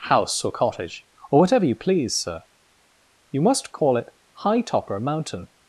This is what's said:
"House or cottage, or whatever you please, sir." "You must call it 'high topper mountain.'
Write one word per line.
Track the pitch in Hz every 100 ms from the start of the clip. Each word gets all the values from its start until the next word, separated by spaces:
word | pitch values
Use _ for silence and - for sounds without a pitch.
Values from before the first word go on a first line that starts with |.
"House | - 127 95 -
or | 107
cottage, | - 120 - 87 - _ _ -
or | 143
whatever | 180 262
you | 165
please, | 110 - 190 113
sir." | - - 82 _ _ _ _ _ _ _ _ _
"You | 135
must | 185 269 -
call | - 147 120
it | - _ _ -
'high | 208 233
topper | 226 110 - 101
mountain.' | 127 156 151 98 85 _